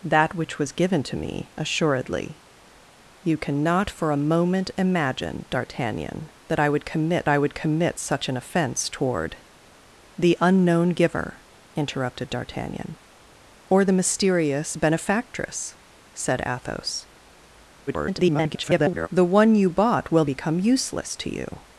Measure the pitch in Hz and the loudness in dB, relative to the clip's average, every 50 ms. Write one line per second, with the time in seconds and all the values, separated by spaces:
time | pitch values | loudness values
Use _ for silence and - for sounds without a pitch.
0 | - 160 170 156 156 156 - 170 156 - - - 151 135 - - 170 185 190 147 | 0 2 4 4 4 2 0 -4 -6 -6 -2 -4 -4 -4 0 0 0 2 2 0
1 | - - - 78 76 - - 50 - - - - 156 - - - 170 156 139 127 | 0 -2 -6 -6 -6 -6 -6 -8 -10 -10 -8 -8 -6 -4 -2 0 2 2 2 0
2 | - - 85 71 - - 156 - - - - - - - - - - - - - | -2 -4 -6 -6 -6 -8 -12 -18 -20 -20 -20 -20 -20 -20 -20 -20 -20 -20 -20 -20
3 | - - - - - 170 156 151 - - 143 143 147 165 175 185 208 - - - | -20 -20 -20 -6 -2 -2 -2 -2 -2 -2 -2 0 2 2 2 2 0 -2 -4 -4
4 | 170 156 147 143 147 151 165 170 175 175 185 190 185 - - - 185 185 185 175 | -2 0 0 0 2 2 2 2 2 2 2 0 -2 -4 -2 0 0 2 2 2
5 | 151 131 - - - 78 - - - - - 131 113 - - - 139 110 104 85 | 0 -2 -2 -4 -6 -6 -8 -8 -8 -4 -4 -4 -4 -6 -6 -4 -4 -4 -4 -4
6 | 73 - - - 156 - - - - - 160 156 147 147 143 147 - - - 160 | -6 -8 -8 -10 -12 -14 -18 -20 -6 -4 0 2 2 2 2 0 -4 -2 -2 -2
7 | 156 160 180 156 - 151 147 143 143 143 - - - 160 151 160 175 151 - - | 0 0 0 0 2 2 2 2 2 0 -2 -2 -2 0 0 2 0 0 -2 -4
8 | - - 151 135 - - 131 123 - - - 185 156 120 120 - - - - - | -4 -4 -4 -2 -2 -4 -4 -6 -8 -2 -2 0 0 0 -2 -4 -6 -6 -4 -2
9 | 143 127 120 85 80 80 - - - - - - - - - - - - - - | -2 0 0 -2 -4 -4 -8 -12 -20 -20 -20 -20 -20 -20 -20 -20 -20 -20 -20 -20
10 | - - - - 170 175 170 - 165 180 190 190 180 175 170 170 170 180 175 - | -20 -16 -6 2 2 2 4 4 4 4 6 6 6 6 4 4 4 2 2 2
11 | 170 160 - - - - - - - - - - - - - 160 147 135 - 143 | 2 2 2 -4 -6 -6 -10 -16 -20 -20 -20 -20 -20 -8 -4 -4 -4 -2 -2 -4
12 | 131 123 - - 123 - - 123 123 - - - 120 - - - - - 160 - | -4 -4 -4 -8 -8 -6 -6 -6 -6 -6 -8 -8 -8 -6 -8 -10 -10 -12 -14 -16
13 | - - - - - - - - - - - - - - 190 190 196 185 190 185 | -20 -20 -20 -20 -20 -20 -20 -20 -20 -20 -20 -20 0 2 4 4 6 6 4 4
14 | 180 - - - 208 190 185 175 160 143 135 143 156 - - 156 165 156 160 165 | 2 0 0 2 2 2 4 4 2 2 0 0 -2 -4 -4 0 2 2 2 2
15 | - - 202 226 247 - - - - - - - - - - - - - - - | 0 0 0 0 -2 -6 -8 -8 -8 -8 -8 -10 -12 -12 -14 -18 -20 -20 -20 -20
16 | - - - - - - 131 - - - 123 123 - - - - - - - - | -20 -20 -12 -6 -2 -2 -2 -2 -2 -4 -6 -6 -6 -8 -8 -6 -6 -6 -8 -8
17 | - - - - - - - - - - - - - - - - - - 139 156 | -10 -14 -20 -20 -20 -20 -20 -20 -20 -20 -20 -20 -20 -20 -20 -10 -8 -6 -4 -2
18 | - 151 190 - 185 175 151 147 160 160 - - - - 175 165 151 160 175 165 | -2 -2 0 2 2 2 4 2 0 -2 -4 -6 0 0 2 2 2 0 0 -2
19 | 165 - 170 180 180 175 185 208 220 226 220 208 190 185 160 - 202 247 208 131 | -6 0 2 2 2 6 6 6 6 6 6 6 4 2 2 2 2 2 2 0
20 | - - 160 165 156 143 131 - - 165 156 180 185 226 254 262 - - - - | 0 2 2 2 2 2 -2 -4 -4 -2 -2 2 2 2 2 2 0 -4 -6 -8
21 | - - - - - - - - 64 - - - - - - | -8 -8 -10 -8 -8 -8 -6 -6 -8 -10 -12 -16 -18 -20 -20